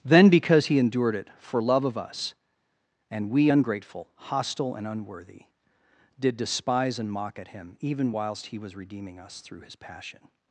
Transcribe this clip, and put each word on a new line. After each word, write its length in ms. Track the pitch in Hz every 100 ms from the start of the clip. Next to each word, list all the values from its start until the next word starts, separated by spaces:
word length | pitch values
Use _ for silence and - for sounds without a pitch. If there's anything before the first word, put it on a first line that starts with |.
Then, 260 | 127 165 196
because 360 | 175 - 156
He 140 | - 139
endured 360 | 120 123 120
it 140 | 104 - -
for 220 | - 123
love 240 | 113 135
of 120 | 135 110
us, 360 | 87 - - _ _ _ _ _ _ _ _
and 200 | 110 104
we, 200 | 135 147
ungrateful, 600 | 143 120 104 - 90 - _
hostile, 580 | - 139 135 - 131
and 120 | 110 107
unworthy, 560 | 110 101 90 92 95 _ _ _ _ _ _ _ _
did 180 | 127 117
despise 640 | 113 - - 123 131 120
and 140 | 107
mock 280 | 101 104 -
at 100 | 92
Him 280 | 107 87 101
even 320 | 147 139 131
whilst 380 | 110 107 104 -
He 100 | 107
was 180 | 104 95
redeeming 420 | 92 101 98 90
us 220 | 95 -
through 220 | - 87
His 140 | - -
Passion. 440 | - 85 - - _ _ _